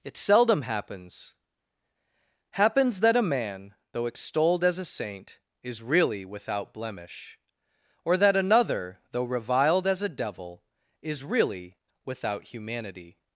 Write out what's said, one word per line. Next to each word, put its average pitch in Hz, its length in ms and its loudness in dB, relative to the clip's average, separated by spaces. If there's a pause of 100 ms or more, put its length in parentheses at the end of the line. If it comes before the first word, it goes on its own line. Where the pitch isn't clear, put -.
It 139 140 -8
seldom 226 460 6
happens 101 720 -8 (1200)
happens 220 460 2
that 226 140 4
a 240 60 4
man, 104 540 -4 (160)
though 120 160 -2
extolled 165 560 0
as 180 160 0
a 185 60 -6
saint, 104 540 -6 (220)
is 117 220 -6
really 120 420 0
without 104 480 -6
blemish; 104 640 -10 (640)
or 180 140 2
that 196 180 4
another, 180 640 2 (120)
though 123 120 -2
reviled 127 600 2
as 190 160 0
a 202 80 -4
devil, 101 540 -8 (400)
is 151 200 -6
really 127 540 -2 (260)
without 113 420 -6
humanity. 107 760 -10 (160)